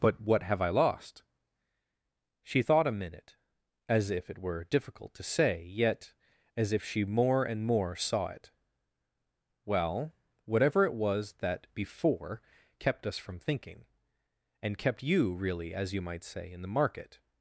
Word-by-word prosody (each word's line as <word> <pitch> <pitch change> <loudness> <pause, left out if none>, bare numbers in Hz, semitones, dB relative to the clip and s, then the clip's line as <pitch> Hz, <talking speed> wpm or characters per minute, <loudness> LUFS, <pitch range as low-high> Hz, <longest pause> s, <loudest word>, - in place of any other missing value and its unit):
"But 110 -2 +5
what 110 0 +3
HAVE 100 -3 0
I 90 - +3
lost?" - - +2 1.2
She 130 - +2
thought 155 +4 +6
a 110 -8 -1
minute, 90 -3 -11 0.5
as 105 -3 +3
if 90 - -3
it - - -11
were 90 -3 -5
difficult 85 - -2
to - - -12
say, 85 -1 +2
yet 110 +5 0 0.4
as 110 -2 0
if 105 -2 0
she 105 - -1
more 120 +6 +3
and 115 -2 -3
more 100 -6 +1
saw - - 0
it. - - -16 1.1
"Well, 115 - -1 0.3
whatever 140 - +5
it - - 0
was 105 -2 -1
that, - - -3
BEFORE, - - -1 0.4
kept - - -1
us - - -3
from 90 -3 -12
thinking, 145 -4 -5 0.8
and 105 -2 -3
kept 130 +1 0
you, 150 - +3
really, 90 -2 -4
as 95 0 -4
you 100 - -1
might 85 -1 -8
say, 85 +1 -10
in 90 0 -14
the 95 +2 -8
market. - - 0
105 Hz, 160 wpm, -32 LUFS, 90-115 Hz, 1.2 s, thought